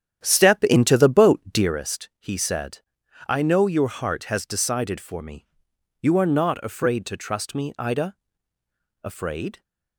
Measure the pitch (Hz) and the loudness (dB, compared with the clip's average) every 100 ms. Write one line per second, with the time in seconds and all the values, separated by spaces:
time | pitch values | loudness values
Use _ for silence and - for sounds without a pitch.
0 | _ _ - - 190 208 - - 120 127 | _ _ -2 4 6 4 4 4 4 6
1 | 135 135 214 - 98 - 92 76 71 - | 6 8 6 4 -2 -2 0 -2 -8 -10
2 | - _ - 95 - 82 71 - _ _ | -14 _ -8 -6 -4 -4 -6 -16 _ _
3 | _ - - 135 151 180 202 160 131 - | _ -18 -6 -2 2 2 2 2 -2 -2
4 | 113 82 - 104 - 104 - 123 104 92 | -4 -4 -4 -6 -4 -4 -4 -2 -4 -6
5 | - 85 76 73 _ _ _ _ _ _ | -8 -12 -12 -16 _ _ _ _ _ _
6 | 143 180 185 147 170 147 110 - 127 120 | 0 2 2 2 0 -4 -10 -2 -2 -2
7 | 95 - - 104 - 143 143 - 120 123 | -6 -12 -6 -8 -6 -8 -8 -8 -4 -4
8 | 175 _ _ _ _ _ _ _ _ _ | -4 _ _ _ _ _ _ _ _ _
9 | - - 87 78 151 - _ _ _ | -14 -8 -8 -6 -8 -12 _ _ _